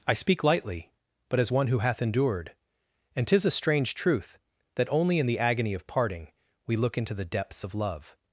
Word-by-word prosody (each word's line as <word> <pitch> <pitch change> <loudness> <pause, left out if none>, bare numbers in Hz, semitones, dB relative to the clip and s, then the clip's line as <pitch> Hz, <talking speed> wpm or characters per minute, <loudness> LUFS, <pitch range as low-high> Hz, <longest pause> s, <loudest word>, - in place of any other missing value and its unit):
I - - +5
speak 190 -4 +3
lightly, 120 - 0 0.4
but 125 - +1
as 125 -1 +2
one 135 +1 +2
who 125 0 +1
hath 125 0 -1
endured. 115 -6 -1 0.6
And 125 - 0
'tis 200 0 +5
a - - +5
strange 145 -6 +2
truth - - -1 0.4
that 125 - +1
only 170 +3 +3
in 145 - +2
the 120 -2 0
agony 120 -3 +1
of 95 - -9
parting 95 -11 -3 0.3
we 115 - 0
look 120 +1 -1
into 115 -3 -3
the 100 -2 -6
depths 95 +4 -4
of 105 0 -9
love." 100 -8 -6
120 Hz, 200 wpm, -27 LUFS, 105-135 Hz, 0.6 s, I